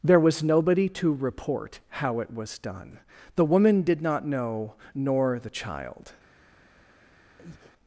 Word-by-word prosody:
There 180 Hz, -1 st, +8 dB
was 160 Hz, -1 st, +3 dB
nobody 165 Hz, +5 st, +3 dB
to 170 Hz, -4 st, 0 dB
report 135 Hz, -3 st, -6 dB
how 120 Hz, -3 st, -3 dB
it 115 Hz, -, -10 dB
was 110 Hz, -2 st, -9 dB
done. -, -, -13 dB, 0.4 s
The 170 Hz, -, +4 dB
woman 195 Hz, +4 st, +5 dB
did 170 Hz, -2 st, +1 dB
not 155 Hz, -2 st, -2 dB
know 115 Hz, -6 st, -4 dB, 0.2 s
nor 135 Hz, -2 st, 0 dB
the 110 Hz, -2 st, -12 dB
child. 70 Hz, -10 st, -10 dB
150 Hz, 130 wpm, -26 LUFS, 120-170 Hz, 0.4 s, There